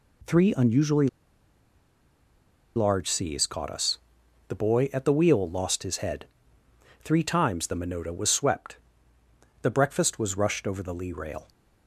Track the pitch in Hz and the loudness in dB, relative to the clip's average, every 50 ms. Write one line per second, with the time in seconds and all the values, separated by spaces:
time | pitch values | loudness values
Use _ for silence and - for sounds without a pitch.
0 | _ _ _ _ - - 160 170 185 208 - - 123 117 110 139 156 147 151 147 | _ _ _ _ -6 2 4 4 4 4 4 4 2 4 4 4 2 4 2 2
1 | 143 127 _ _ _ _ _ _ _ _ _ _ _ _ _ _ _ _ _ _ | 2 2 _ _ _ _ _ _ _ _ _ _ _ _ _ _ _ _ _ _
2 | _ _ _ _ _ _ _ _ _ _ _ _ _ _ _ 117 107 101 98 95 | _ _ _ _ _ _ _ _ _ _ _ _ _ _ _ 0 2 2 2 2
3 | 90 - - - 98 80 71 69 - - - 87 76 - - - - - - - | 0 -4 -4 -4 -4 -6 -2 -4 -4 -4 -2 -8 -6 -6 -6 -4 -4 -4 -4 -6
4 | _ _ _ _ _ _ _ _ _ _ - 92 107 107 113 123 135 139 - 131 | _ _ _ _ _ _ _ _ _ _ -4 -2 0 2 2 2 2 0 -2 0
5 | - 151 143 147 170 175 147 104 92 82 85 92 92 92 - - - 95 - - | 2 2 4 4 6 6 6 4 2 -2 -2 -4 -2 -2 -4 -4 -4 -6 -6 -4
6 | - 90 73 - - _ _ _ _ _ _ _ _ _ _ _ _ - - _ | -4 -4 -4 -6 -10 _ _ _ _ _ _ _ _ _ _ _ _ -20 -20 _
7 | - - 156 165 156 - - 170 165 123 92 82 - - 87 87 87 87 90 87 | -2 0 0 0 2 0 0 0 0 0 0 -4 -6 -6 -6 -6 -4 -6 -6 -6
8 | 80 82 85 92 104 - - - 143 135 - - _ - - - _ _ _ _ | -6 -8 -6 -4 -2 0 0 2 2 0 0 0 _ -20 -20 -20 _ _ _ _
9 | _ _ _ _ _ _ _ _ _ _ _ _ - 131 107 135 139 139 - - | _ _ _ _ _ _ _ _ _ _ _ _ -2 0 2 2 0 2 2 0
10 | 170 - - - 113 98 95 98 101 104 - - - 110 95 98 92 90 87 87 | 0 0 0 -2 -4 -4 0 0 0 0 0 -4 -6 -6 -6 -6 -6 -8 -8 -8
11 | 92 90 87 85 78 78 71 - - _ _ _ _ _ _ _ _ | -6 -8 -8 -8 -8 -8 -10 -12 -14 _ _ _ _ _ _ _ _